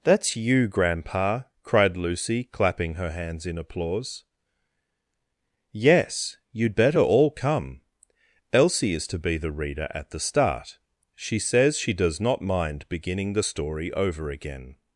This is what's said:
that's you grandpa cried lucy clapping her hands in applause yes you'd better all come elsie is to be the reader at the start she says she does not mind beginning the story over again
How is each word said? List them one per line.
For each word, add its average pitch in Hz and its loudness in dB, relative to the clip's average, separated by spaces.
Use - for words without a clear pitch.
that's 196 2
you 120 2
grandpa 95 0
cried 101 4
lucy 90 -2
clapping 87 -2
her 87 -6
hands 82 -8
in 82 -6
applause 87 -6
yes - 2
you'd 110 0
better 143 4
all 123 6
come 90 -4
elsie 127 4
is 78 -4
to 95 -6
be 82 -2
the 76 -4
reader 73 -6
at 73 -10
the 80 -10
start - -2
she - -6
says 131 2
she 113 -2
does 85 0
not 120 0
mind 85 -2
beginning 95 -4
the 104 0
story 78 -6
over 80 -2
again 67 -12